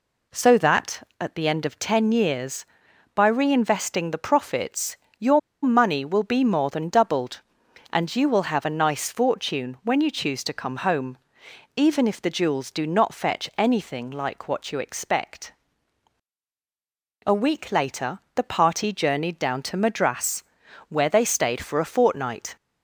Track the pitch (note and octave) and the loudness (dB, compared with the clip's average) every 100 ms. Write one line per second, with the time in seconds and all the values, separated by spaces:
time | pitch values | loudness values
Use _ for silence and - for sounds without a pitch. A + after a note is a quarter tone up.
0 | _ _ _ - B3 A#3 D3+ E3+ - - | _ _ _ 2 6 6 6 2 -2 -14
1 | - _ F3 - D#3 D#3 D3 - - A3 | -16 _ -8 -2 0 0 -4 -6 0 2
2 | A3 A#3 F#3 C3 C3 - - _ _ _ | 2 2 2 -2 -6 -10 -14 _ _ _
3 | _ - G#3 A#3 C#4 C4+ G#3+ G3+ - F#3 | _ 2 4 4 2 2 2 0 0 -4
4 | E3 D#3+ - C#4+ - B2+ G2 - - - | -4 -6 2 2 2 -6 -4 -6 -8 -10
5 | _ _ A3+ D4 _ _ C4+ A#3 A3+ C#3+ | _ _ 2 2 _ _ 2 4 4 2
6 | C#3 G3+ G#3 B3 B3+ E3+ C#3 C#3 E3 A3+ | 0 -2 0 2 2 2 0 -2 2 4
7 | A3 C#3+ B2 - _ _ _ - - E3+ | 4 0 -2 -12 _ _ _ -20 -4 -2
8 | E3+ A#3 C#4+ G#3+ E3+ D3+ D#3 D#3 D#3 C#3+ | -2 0 2 2 0 -2 -2 0 0 0
9 | - - B3+ - - D3 B2+ B2+ A3+ C#4 | -8 0 0 0 -4 -4 -6 -8 -2 0
10 | D#4 - D3 C3 - - - C3 F3+ D#3+ | 0 -2 -4 -4 -6 -8 -8 -2 0 0
11 | C3 B2+ _ _ - - _ - D4+ D4 | -2 -12 _ _ -20 -20 _ 0 2 4
12 | A#3 - F3 - E3+ C3+ C3 - D#3 F#3 | 0 0 -6 0 0 0 -4 -6 -2 0
13 | - - F3+ - - - A3+ A#3 - B2+ | 0 0 -4 -4 -8 -2 0 0 -2 -10
14 | B2 C#3+ C#3 - - C#3+ - C#3+ - - | -10 -6 -8 -8 -6 -6 -6 -8 -8 -10
15 | - E3+ - - - _ _ _ _ _ | -4 -4 -4 -18 -20 _ _ _ _ _
16 | _ _ _ _ _ _ _ _ _ _ | _ _ _ _ _ _ _ _ _ _
17 | _ _ - G3+ C4+ D#4 - F3+ C#3 - | _ _ -2 2 0 -2 -2 -2 -2 -4
18 | B2+ F3+ _ - - - E3 - G#3 G3 | -8 -8 _ -6 -4 2 2 2 -6 -2
19 | D3+ C#3+ E3 E3 C#3 C3 - F#3+ A3 - | -2 0 -4 -4 -4 -4 -6 -2 -2 0
20 | D#3 A#2+ - - _ _ _ - - D3+ | -2 0 -6 -6 _ _ _ -20 -6 0
21 | D3 G#3+ A#3 - B2+ B2 - D3+ D#3+ - | 2 2 2 0 -2 -2 -4 -4 -2 2
22 | A#3+ C#3+ B2+ A2+ - - _ _ | 2 2 -6 -8 -14 -18 _ _